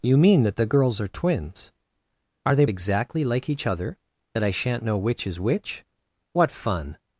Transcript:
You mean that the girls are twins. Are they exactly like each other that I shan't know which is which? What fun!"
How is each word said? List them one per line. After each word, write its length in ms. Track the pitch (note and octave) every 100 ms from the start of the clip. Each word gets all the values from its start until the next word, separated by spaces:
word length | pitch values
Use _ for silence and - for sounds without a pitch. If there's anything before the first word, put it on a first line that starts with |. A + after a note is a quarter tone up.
You 140 | B2 C3+
mean 240 | F#3 F#3
that 120 | A2
the 100 | -
girls 340 | A2 C#3+ C3 G#2
are 80 | G2+
twins. 640 | - F3 C3+ D#2 - - _ _ _ _ _ _ _
Are 120 | -
they 100 | C#3
exactly 600 | C#3 F#2+ G2+ G2 B2 D#3+
like 240 | C3 B2 -
each 180 | C#3+ A#2
other 300 | F2 G2 F#3+ _ _ _
that 120 | -
I 60 | G#2
shan't 320 | F#2+ B2 A#2+
know 140 | A#2 G#2
which 300 | G#2 A#2+ G2
is 140 | F2
which? 420 | G2+ G3 - - _ _ _ _ _
What 220 | E3+ D#3+
fun!" 440 | - - F2+ C#2 C#2 _